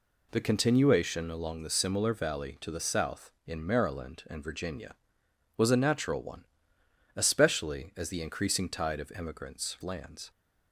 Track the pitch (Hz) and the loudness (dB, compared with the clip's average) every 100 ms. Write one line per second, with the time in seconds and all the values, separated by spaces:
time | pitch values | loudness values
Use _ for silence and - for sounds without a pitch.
0 | _ _ _ 117 - 107 120 123 143 92 | _ _ _ -2 0 2 6 6 8 6
1 | 85 85 82 82 82 82 78 - 95 98 | 4 -4 -4 -4 -4 -6 -2 0 0 2
2 | 110 107 82 73 69 67 - 80 - 110 | 0 0 -2 -2 -6 -8 -8 -4 -2 0
3 | 73 65 - _ - 80 82 123 95 67 | 0 -4 -16 _ -10 -6 0 2 2 -2
4 | 65 - - 78 76 78 87 76 - - | -10 -14 -12 -8 -8 -6 -6 -6 -12 -18
5 | _ _ _ _ _ - 113 127 139 151 | _ _ _ _ _ 2 4 6 4 0
6 | - 69 64 - _ _ _ _ _ _ | -2 -4 -4 -14 _ _ _ _ _ _
7 | _ - - - 165 - 78 71 78 - | _ 0 2 6 4 4 -4 -6 -8 -8
8 | 85 90 80 - 98 - 90 - 80 76 | -6 -4 -6 -2 0 0 -2 -2 -2 -2
9 | 73 - 82 76 67 - - - 90 90 | -6 -8 -8 -8 -12 -8 -8 -6 -6 -6
10 | - 80 - _ _ _ _ | -10 -16 -16 _ _ _ _